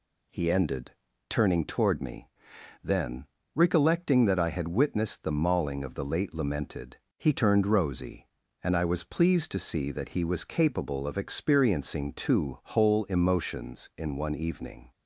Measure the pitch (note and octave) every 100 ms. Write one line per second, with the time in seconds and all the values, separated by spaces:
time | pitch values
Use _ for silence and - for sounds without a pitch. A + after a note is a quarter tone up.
0 | _ _ _ - E2+ F#2 D#2+ C2 C2 _
1 | _ _ _ - G#2 E2+ D#2 - G#2+ D#2+
2 | C2 A1+ - _ - - - - D#2+ F#2+
3 | C2+ B1+ C#2+ _ _ - F3 E3 D3 E3+
4 | - B2+ A2 F2+ E2+ D#2+ E2+ F#2 D3 G#2
5 | G#2+ - - D2+ E2 F2+ D2 C#2 C#2 B1+
6 | C#2+ D#2+ G2 D#2 C#2+ D2 C#2+ B1+ B1 -
7 | _ _ D#3 C#3+ G#2+ G2+ G2 G#2 D2+ C2
8 | B1+ A1+ _ _ _ _ F2+ F2+ F2 F2+
9 | - - F3 F3+ - - - D#2+ C#2 C#2+
10 | C2+ F2+ E2+ F2 - - D#3+ G#2+ C#2+ C#2
11 | C#2+ E2+ - - - C#3+ B2+ D#2 - D#2+
12 | C#2+ - - A#2 C#2+ B1+ - A#2 G#2+ G#2+
13 | G2+ F2+ F2+ F#2 - C2 A#1+ B1+ - -
14 | D#2+ C#2 D2+ D2 E2 D2+ B1+ A1 B1 _